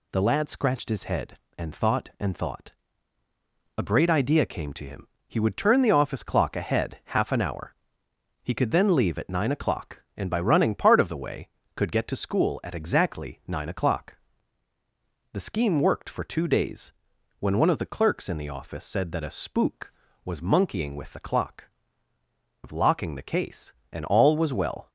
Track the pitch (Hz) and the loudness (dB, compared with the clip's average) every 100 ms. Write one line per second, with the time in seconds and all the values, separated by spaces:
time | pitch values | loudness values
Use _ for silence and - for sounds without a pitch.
0 | _ 95 101 147 151 - 131 131 - 107 | _ 0 2 2 -2 -2 -2 -2 -4 -4
1 | - 85 60 - _ - 82 - 110 127 | -2 -4 -4 -16 _ -8 -8 0 0 0
2 | - _ 98 90 78 - - _ _ _ | -4 _ -4 -2 -4 -6 -16 _ _ _
3 | _ _ _ _ _ _ _ - 87 110 | _ _ _ _ _ _ _ -8 0 2
4 | 165 156 123 156 117 - 73 - 69 69 | 4 2 4 2 2 -2 -6 -8 -10 -12
5 | - _ _ 113 107 - 202 262 247 151 | -18 _ _ 0 0 2 4 6 6 6
6 | 143 131 - 117 78 90 85 123 62 - | 4 -2 0 2 2 -2 0 0 0 -8
7 | - 131 127 123 87 50 - _ _ _ | -4 -2 0 0 0 -4 -12 _ _ _
8 | _ _ _ _ - 120 117 165 208 160 | _ _ _ _ -6 -2 2 4 4 4
9 | 95 76 - 90 110 143 - 80 - - | 4 0 -4 -2 -2 -2 -2 -4 -6 -20
10 | _ - 95 87 92 165 139 104 208 233 | _ -8 -4 0 2 4 2 2 4 4
11 | 90 76 60 50 - _ _ - 95 110 | 2 -4 -8 -10 -14 _ _ -4 0 0
12 | - 131 - 202 110 69 - 87 78 135 | -2 -6 -2 0 0 0 -8 -6 0 2
13 | 180 - 67 - - 82 76 - 143 82 | 0 -2 -10 -10 -6 -4 -4 0 0 0
14 | - - _ _ _ _ _ _ _ _ | -6 -20 _ _ _ _ _ _ _ _
15 | _ _ _ 101 - 214 233 156 170 - | _ _ _ -6 -4 0 2 4 2 0
16 | - - - - 170 123 69 - - _ | -6 -10 -4 -2 2 2 0 -6 -14 _
17 | _ _ _ _ 101 101 165 143 - - | _ _ _ _ 0 4 2 2 -4 0
18 | 220 - - 80 73 67 - 73 - 101 | 0 0 -4 -4 -4 -8 -10 -8 -4 -4
19 | 90 82 76 - - 226 208 _ - _ | -2 -4 -4 -4 -4 0 -2 _ -20 _
20 | _ _ - 78 87 160 196 95 73 71 | _ _ -8 -4 2 2 2 -2 -6 -6
21 | 69 - - 127 - - - _ _ _ | -10 -12 -2 -2 -2 -10 -20 _ _ _
22 | _ _ _ _ _ _ - 78 110 160 | _ _ _ _ _ _ -10 2 2 2
23 | 87 69 - 175 - - - _ _ - | -4 -8 -4 -4 -4 -10 -12 _ _ -10
24 | - 104 139 156 160 113 76 50 - | 0 4 4 4 -2 0 -2 -4 -12